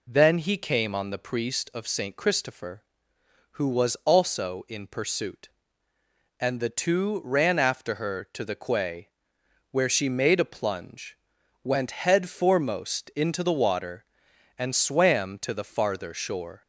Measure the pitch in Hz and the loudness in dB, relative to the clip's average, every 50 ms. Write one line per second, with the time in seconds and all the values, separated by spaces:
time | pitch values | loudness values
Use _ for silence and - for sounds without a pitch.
0 | _ - 113 139 151 160 165 175 147 180 208 - - - 147 117 110 107 98 98 | _ 2 6 6 6 8 6 2 0 -2 -4 -4 -2 -2 0 0 0 0 -2 -4
1 | 98 101 98 98 - - - 117 117 123 - - - - - 117 113 - - - | -4 -4 -6 -8 -6 -4 -4 -2 -2 -2 -2 -4 -4 -4 -10 -10 -6 -4 -4 -4
2 | 104 101 - - - 214 196 - - - - - - 90 92 107 _ _ _ _ | -4 -6 -8 -4 -2 0 0 0 -4 -6 -12 -10 -12 -12 -12 -12 _ _ _ _
3 | _ _ _ _ _ _ _ _ _ _ _ - 147 139 123 123 123 123 - - | _ _ _ _ _ _ _ _ _ _ _ -2 -2 0 2 2 2 2 2 0
4 | _ 147 170 185 175 - - - 98 92 92 95 - - 113 104 101 - - 117 | _ 6 6 6 6 2 -2 -2 -2 -4 -4 -8 -10 -10 -10 -10 -10 -10 -8 -8
5 | 107 - - - 110 95 - _ - _ _ _ _ _ _ _ _ _ _ _ | -4 -2 -2 -2 -2 -4 -6 _ -20 _ _ _ _ _ _ _ _ _ _ _
6 | _ _ _ _ _ _ _ _ 127 123 127 120 120 113 - - - 170 170 180 | _ _ _ _ _ _ _ _ -2 -2 0 0 -2 -2 -2 -2 0 0 0 2
7 | 196 208 214 180 - 123 131 139 156 175 180 165 135 131 131 - - - 107 98 | 0 -2 -4 -4 -4 0 2 2 4 4 2 4 2 2 2 0 -4 -6 -6 -4
8 | 113 101 95 92 98 _ - - 117 98 104 _ - - 120 107 95 87 85 85 | -4 -4 -4 -6 -8 _ -8 -8 -6 -6 -6 _ -2 -2 0 0 0 -2 -4 -8
9 | 98 _ _ _ _ _ _ _ _ _ _ _ _ _ - 131 131 123 - - | -14 _ _ _ _ _ _ _ _ _ _ _ _ _ 0 0 2 2 2 0
10 | 143 135 127 127 131 151 185 175 156 - - - - 107 98 87 90 90 - - | 0 0 0 2 4 4 4 4 2 -4 -4 -4 -4 -4 -4 -4 -10 -14 -16 -16
11 | - - - _ _ _ _ _ _ _ _ _ _ 123 135 139 131 120 - - | -16 -18 -18 _ _ _ _ _ _ _ _ _ _ -2 0 0 -2 -4 -6 -2
12 | - 180 190 202 180 175 - - 180 180 190 175 147 120 104 90 - - - - | 4 4 4 4 4 -2 -4 2 4 4 4 4 2 0 -4 -4 -4 -6 -6 -6
13 | - - _ 147 151 170 165 - 170 175 170 143 120 101 92 90 92 90 87 - | -6 -8 _ -2 -2 -2 -2 0 0 0 2 4 4 2 2 0 -2 -6 -10 -12
14 | _ _ _ _ _ _ _ _ _ _ _ - 127 131 127 - - - 139 156 | _ _ _ _ _ _ _ _ _ _ _ -6 -4 -2 0 0 0 2 4 4
15 | 180 180 147 110 95 95 98 101 - - 110 101 101 - - - 107 104 98 92 | 6 6 4 4 0 -4 -6 -8 -6 -6 -4 -6 -6 -4 -2 0 0 0 0 -4
16 | 98 85 85 - - - 104 90 85 85 90 - _ | -6 -10 -8 -8 -6 -4 -4 -6 -6 -8 -14 -18 _